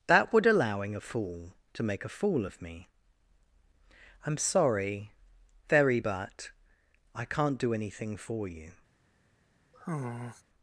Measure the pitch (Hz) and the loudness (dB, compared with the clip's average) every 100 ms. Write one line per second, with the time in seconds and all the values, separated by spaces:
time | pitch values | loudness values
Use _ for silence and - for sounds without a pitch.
0 | - 180 214 226 226 208 117 101 101 104 | 6 4 6 4 6 4 2 0 -4 -6
1 | - 120 95 85 85 - _ - 113 98 | -6 -4 -4 -8 -12 -18 _ -4 -2 -2
2 | 113 - 208 156 95 - 87 82 - _ | -6 -2 0 0 -2 -8 -14 -14 -18 _
3 | _ _ _ _ _ _ _ _ _ - | _ _ _ _ _ _ _ _ _ -20
4 | - - - 151 - 196 147 104 98 101 | -20 -10 -6 -2 2 4 4 2 -2 -6
5 | 104 _ - _ _ _ - 151 139 120 | -10 _ -20 _ _ _ 2 4 6 2
6 | 110 92 98 - - _ _ _ _ _ | 0 -4 -8 -12 -20 _ _ _ _ _
7 | _ 113 120 - 147 131 123 113 104 - | _ -10 -6 -2 0 0 -2 -2 -4 -8
8 | 110 104 - 113 98 82 78 - _ _ | -8 -8 -8 -6 -6 -8 -16 -20 _ _
9 | _ _ _ _ _ _ _ - - 151 | _ _ _ _ _ _ _ -16 -8 -6
10 | 123 120 120 - _ _ | -6 -8 -12 -16 _ _